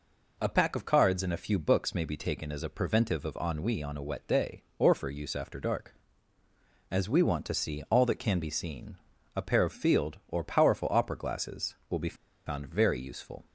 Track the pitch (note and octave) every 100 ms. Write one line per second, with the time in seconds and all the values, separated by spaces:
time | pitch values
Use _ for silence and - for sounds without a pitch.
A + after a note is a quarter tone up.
0 | _ _ _ _ G#2+ - D#3+ A#2+ - D3+
1 | G#2 F#2 F2+ E2+ - G2 D#2 A2+ - -
2 | D#2 D2+ - D2+ D2 D2 D#2 - F2 A2
3 | A2+ D#2+ D2+ - E2 D#2 F#2+ G2+ D2 D2
4 | C#2+ C#2 - C3+ - - _ _ D3+ F3
5 | C#2 C#2+ C#2+ D2 C2+ C#2 A2+ A2 - _
6 | _ _ _ _ _ _ _ _ _ F#2
7 | F#2 C#3+ C#3 D#2+ - - - D2+ C#2+ B2
8 | A#2+ G2 G#2+ F2+ D#2 - E2+ C2+ A1+ F2+
9 | _ _ _ - - A#2+ E2+ - E3 A#2
10 | D2+ - _ F2 - - D3+ G#2 - F#2+
11 | - - C2+ G#1 - - - - _ E2
12 | E2 - _ _ - D2 C#2 E2 G#2+ C2+
13 | C2 - - - -